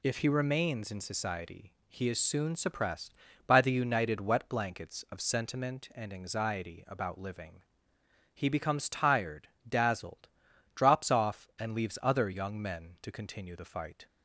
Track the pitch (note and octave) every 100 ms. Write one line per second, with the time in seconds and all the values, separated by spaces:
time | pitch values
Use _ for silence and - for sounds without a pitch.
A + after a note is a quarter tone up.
0 | C3+ - D3+ D3 C#3+ D3 E3+ B2 G#2+ G#2
1 | - G2+ G2+ F2 E2+ F#2 G2+ _ _ -
2 | A#2+ A#2 - D3 D3+ E3 F#3 - G2 D#2+
3 | - - - - - B2+ B2+ B2+ B2 A#2
4 | A2+ G#2+ G2+ A#2 - A#2+ G2 F2+ E2 -
5 | - - - A#2 A2+ B2+ B2+ C3 - -
6 | A2 F#2+ F#2 G#2+ A2 G2+ F2 E2 - E2
7 | F#2 F2 F#2+ F2+ E2 F2 _ _ _ _
8 | _ _ _ - C#3 D3 D#3+ D3 - -
9 | D3 C3 F2 D2+ - _ A2+ A#2+ A#2 A2+
10 | E2+ - - _ _ _ _ - C3+ D3+
11 | - B2 G#2+ - - - A2+ A2 A2 -
12 | - C3+ G#2 F#2 G2 G#2+ G#2 E2+ E2 F2
13 | - - G#2 - F2+ E2+ E2 - E2 F2
14 | - _